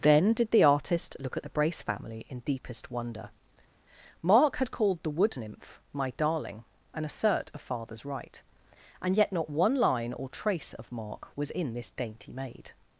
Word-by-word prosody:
Then 150 +9 +7
did 230 -1 +1
the 225 - +7
artist 145 +3 +4
look 130 -2 -6
at - - -3
the - - -10
Brace 155 +2 +2
family 110 0 -6
in 125 -2 -9
deepest 130 -5 -3
wonder. 120 -3 -6 0.9
Mark 230 - +6
had 260 -1 -1
called 195 -9 0
the - - -3
wood 180 - +1
nymph 110 -4 -11
"my 135 -2 -1
darling," 150 -8 -1 0.3
and 155 -1 -4
assert 210 +7 +2
a 145 - -10
father's 115 -3 -7
right; 140 -1 -7 0.6
and 185 +1 0
yet 210 -1 +4
not 165 -4 -2
one 175 - +3
line 125 - +2
or 135 0 -7
trace 190 0 +1
of 115 - -13
Mark 110 -3 -9
was 145 0 +1
in 155 -10 -3
this 120 -1 -3
dainty 115 -3 -7
maid. 135 -1 -9
145 Hz, 180 wpm, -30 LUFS, 120-180 Hz, 0.9 s, Then